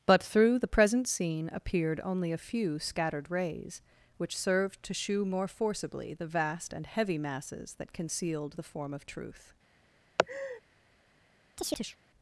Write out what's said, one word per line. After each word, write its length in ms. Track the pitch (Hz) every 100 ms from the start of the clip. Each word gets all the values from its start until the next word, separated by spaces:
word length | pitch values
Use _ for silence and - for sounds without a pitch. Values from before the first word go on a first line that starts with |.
But 180 | - 185
through 360 | - 214 226 247
the 80 | 208
present 400 | - 208 247 247
scene 420 | - 170 160 165
appeared 480 | - - 180 160 156
only 300 | - 185 170
a 60 | 165
few 400 | - 233 190 151
scattered 520 | - - 160 151 147
rays, 520 | 180 180 - - - _ _ _ -
which 200 | 175 -
served 440 | - 185 196 -
to 120 | -
shew 300 | 185 - 202
more 240 | 196 185 190
forcibly 640 | - 220 208 160 135 -
the 120 | 151 165
vast 460 | 170 156 165 -
and 140 | - 151
heavy 320 | 226 208 156
masses 560 | 147 135 - - - -
that 140 | -
concealed 640 | - 165 - 175 156 147
the 120 | 160
form 300 | 160 165 143
of 120 | 143 -
truth. 480 | - - - - _ _ _ _ _ _ - - 539 539 466 _ _ _ _ _ _ _ _ _ - - - - - _ _